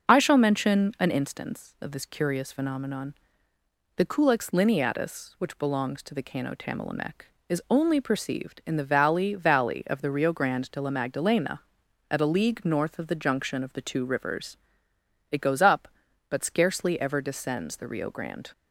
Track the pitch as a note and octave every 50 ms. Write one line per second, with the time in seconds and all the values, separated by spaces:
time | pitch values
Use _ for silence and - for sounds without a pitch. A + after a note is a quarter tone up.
0 | _ - A#3 C#4+ - - D4 C4 A3+ G#3+ G#3 - - G#3 G3+ G3+ G3 G3 - -
1 | F#3+ E3+ - C#3 C#3 - - - - - - - - - _ _ - A#2 C#3 C3+
2 | - _ - - D#3 C#3+ C3+ C3 C3+ - - - C3+ C3+ C3+ C3 C3+ C#3 C#3 C3
3 | C3+ C#3 C#3+ _ _ _ _ _ _ _ _ _ _ _ _ _ _ _ _ -
4 | F#3 - - - D4+ C#4 A#3 A3 - - - F3 G3 A3+ A3+ D#3+ C3 A#2+ - -
5 | - - - - - - _ _ F#3 D#3+ - _ D3 C#3+ C#3+ C3+ C3+ C3 C#3 -
6 | - - D3+ C#3+ B2+ - - C3+ B2+ C3 - - - - A#2+ - - G1+ G1+ -
7 | G1+ - - _ - _ _ _ _ _ F3 F3 - _ A3+ C#4 D#4+ E4+ D#4+ C#4+
8 | - - A3 - - - B2+ - - - - - _ - D#3+ D3+ C#3 C3+ C#3+ C#3+
9 | C#3+ D3+ E3 F3+ F#3+ G3+ G3+ F#3+ E3 E3+ D3 C3+ B2 G#2+ C#2 - - - C#3+ C#3
10 | C#3+ C#3+ C#3 C#3+ D#3 E3+ E3 - C#3+ C3 B2+ B2+ C3 - - C#3+ C#3 C#3 C#3 C3+
11 | A#2+ B2+ - C#3 D#3 G#3 A#3 G#3+ C#3 - D3+ - _ _ _ _ _ _ _ _
12 | _ _ D3+ D3 D3+ D3+ D#3+ F#3+ G#3+ A#3 A3+ - - E3+ D#3 D3 D3+ D#3 - -
13 | E3 D#3 F3 D#3 - D3 C3 C3+ - - - C3 C3 B2+ _ C3+ - - - C3+
14 | B2 B2+ C3 - - E2 D#2+ E2 - - - _ _ _ _ _ _ _ _ _
15 | _ _ _ _ _ _ - D3 - C#3 C3+ C3 F#3 G3 D#3+ C#3 - - _ _
16 | _ _ _ _ _ _ - C3+ - - _ - E3+ F#3 - - - F3+ E3+ -
17 | C3+ C3+ C#3+ C#3+ C#3 D3 C3+ - - C#3 B2+ A#2 E2 D2+ - - - - - G2+
18 | - - - - G#2+ A#1 G1+ - B2+ - - _ _ _